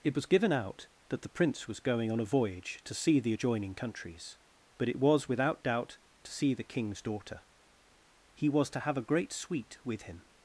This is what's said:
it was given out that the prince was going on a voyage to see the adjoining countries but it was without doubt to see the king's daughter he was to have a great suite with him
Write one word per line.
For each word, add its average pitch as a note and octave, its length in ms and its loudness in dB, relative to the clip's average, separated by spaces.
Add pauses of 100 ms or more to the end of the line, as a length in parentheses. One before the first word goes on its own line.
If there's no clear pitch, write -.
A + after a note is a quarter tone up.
it C#3+ 120 2
was C#3+ 100 0
given F#3+ 260 4
out A#2 360 -2 (220)
that B2+ 120 -4
the - 80 -10
prince - 380 0
was G#2+ 120 -8
going A2+ 320 0
on A2+ 80 0
a A2+ 60 0
voyage G2+ 600 0
to - 80 -10
see D3+ 260 4
the A2+ 140 2
adjoining G#2+ 440 0
countries - 640 -10 (400)
but A#2+ 100 0
it B2+ 120 -2
was C#3+ 280 4
without C3 380 0
doubt A#2+ 340 -2 (260)
to - 80 -14
see C#3 220 0
the A2+ 100 -6
king's G#2+ 380 -6
daughter - 400 -8 (920)
he D3+ 160 0
was C#3 200 4
to C3+ 100 -4
have C#3+ 180 -2
a B2+ 40 -2
great D#3 300 0
suite - 520 -6
with A2 180 -2
him F2 240 -14 (180)